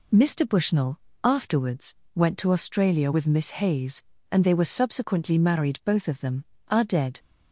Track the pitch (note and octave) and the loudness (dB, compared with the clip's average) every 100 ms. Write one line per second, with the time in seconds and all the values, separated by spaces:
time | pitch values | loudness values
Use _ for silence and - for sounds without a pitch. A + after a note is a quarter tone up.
0 | _ G#3 D4 - C#4+ F#3+ - D#3 C3 D3+ | _ 4 4 0 0 2 2 0 0 -6
1 | - - A#3+ C#4 - D3 B2+ B2 - - | -16 -2 0 0 0 -2 -2 -6 -10 -14
2 | - E3+ E3+ - F#3 F#3 - - F#3+ D#3+ | -10 -2 0 0 0 0 0 0 0 2
3 | C#3+ D#3 D3+ D3+ D#3 - G3 C#3+ B2+ - | 0 0 0 0 -2 -2 -2 -2 -4 -8
4 | - - _ F#3+ F#3 F3 E3+ - B3 - | -10 -20 _ 0 2 2 0 0 -2 -2
5 | - F3+ E3 E3 E3+ E3 C#3+ C#3 - G#3 | -4 -4 0 2 2 2 -2 -4 -2 -2
6 | - C#3 C3 C3 - - _ A3 G#3+ E3+ | -2 -6 -4 -6 -8 -20 _ -2 0 0
7 | C3 C3 _ _ _ | -2 -6 _ _ _